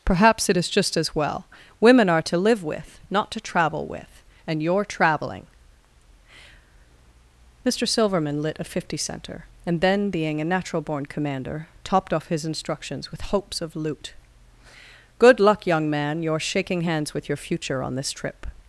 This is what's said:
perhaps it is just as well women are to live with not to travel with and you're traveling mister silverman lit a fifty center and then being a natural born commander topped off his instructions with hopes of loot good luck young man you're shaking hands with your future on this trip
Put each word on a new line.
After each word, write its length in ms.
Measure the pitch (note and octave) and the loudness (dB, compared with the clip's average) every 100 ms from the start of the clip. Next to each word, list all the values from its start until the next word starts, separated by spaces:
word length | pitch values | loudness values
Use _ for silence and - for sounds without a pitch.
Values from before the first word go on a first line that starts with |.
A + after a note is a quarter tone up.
perhaps 440 | - F3 A3 A3 - | 2 6 6 6 2
it 80 | F3+ | 2
is 140 | E3 | 2
just 260 | - - F3 | 0 0 -2
as 180 | D#3+ | -2
well 340 | D#3+ C#3+ E3 - - - _ | -2 -2 -4 -10 -20 -20 _
women 280 | A3 B3+ G3 | 8 8 6
are 120 | E3 | 2
to 140 | - F3 | 2 0
live 260 | G3+ A#3 | 2 0
with 340 | D#3 - - - - | -2 -8 -12 -20 -4
not 220 | G3 - | -4 -2
to 80 | A3 | -10
travel 480 | - F3+ D#3 D3 - | -4 0 0 -2 -8
with 340 | - - - _ - - | -12 -14 -20 _ -16 -6
and 140 | D#3 | -2
you're 240 | D#3 F#3+ G3+ | 0 0 -2
traveling 640 | - E3+ D3+ B2+ F#2 - - - _ _ _ _ - _ - - - _ - _ - - _ _ _ - _ | 2 2 2 -4 -12 -16 -20 -20 _ _ _ _ -20 _ -20 -20 -20 _ -20 _ -20 -20 _ _ _ -20 _
mister 220 | B3+ - A#3 | -4 -2 0
silverman 560 | - G#3+ F#3 D3+ D3 | 2 2 2 0 -2
lit 180 | D3+ - | -4 -6
a 40 | |
fifty 340 | D3+ F3+ - D#3 | -6 -6 -6 -8
center 480 | - - - - - - - | -6 -8 -12 -16 -16 -12 -4
and 160 | E3+ | 2
then 280 | F#3 G3+ G3+ | 2 2 0
being 300 | F3 D#3 D3+ | -2 -2 -2
a 60 | D#3+ | -2
natural 360 | F#3 - E3+ | -2 -2 -6
born 240 | D3+ D3 D3 | -4 -6 -6
commander 600 | - C#3+ C3+ B2 D#3 D#3+ - | -6 -4 -4 -8 -10 -12 -16
topped 300 | - F#3+ - | 0 0 0
off 160 | D#3+ - | -4 -2
his 160 | D#3+ D#3+ | -4 -4
instructions 680 | D#3 - D3+ - C#3 - | -6 -6 -8 -8 -10 -10
with 80 | - | -12
hopes 400 | - G3+ - - | -2 -2 -2 -10
of 160 | E3 D#3+ | -8 -6
loot 380 | D#3 C#3+ - - - - - - - - - - - _ | -6 -6 -12 -20 -20 -20 -20 -20 -20 -20 -20 -20 -20 _
good 200 | A#3+ B3+ | 8 8
luck 280 | G3+ G3+ F#3 | 4 4 0
young 240 | D#3+ D3+ | 0 0
man 320 | D3 D3 D#3+ | -2 -2 -2
you're 180 | D#3+ D#3 | -2 -2
shaking 420 | - G3 F#3 F3+ | -2 -4 -2 -2
hands 320 | E3+ D#3 D3+ | 0 -2 -2
with 140 | - - | -6 -6
your 100 | C#3+ | -8
future 460 | - E3+ - C3+ | -4 -6 -4 -4
on 120 | B2+ C3 | -4 -6
this 160 | C3+ | -6
trip 340 | - - - - - | -8 -10 -10 -14 -14